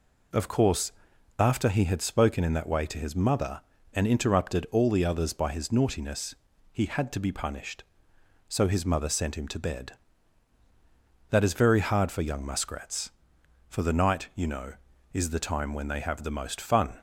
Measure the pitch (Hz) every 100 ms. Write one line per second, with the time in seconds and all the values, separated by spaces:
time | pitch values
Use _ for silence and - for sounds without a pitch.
0 | _ _ _ 120 - - 107 87 - -
1 | _ _ _ - 110 127 120 98 92 92
2 | - - 113 - 85 80 - 80 78 80
3 | 78 82 104 139 67 - _ _ _ 101
4 | 104 120 120 95 - 90 85 110 120 101
5 | 87 82 80 - 76 78 76 117 135 -
6 | 69 - - - _ _ _ - 104 -
7 | 131 104 98 90 76 69 - - _ _
8 | _ _ _ _ _ - 98 95 85 80
9 | 76 - 80 76 69 82 85 65 64 -
10 | _ _ _ _ _ _ _ _ _ _
11 | _ _ _ 107 98 - 120 113 92 104
12 | 90 - 76 71 67 69 - - - -
13 | - _ _ _ _ _ _ - 85 82
14 | 95 92 - - 85 69 65 - _ _
15 | _ - 85 80 - 78 71 73 71 73
16 | 80 76 78 73 65 - - 117 87 -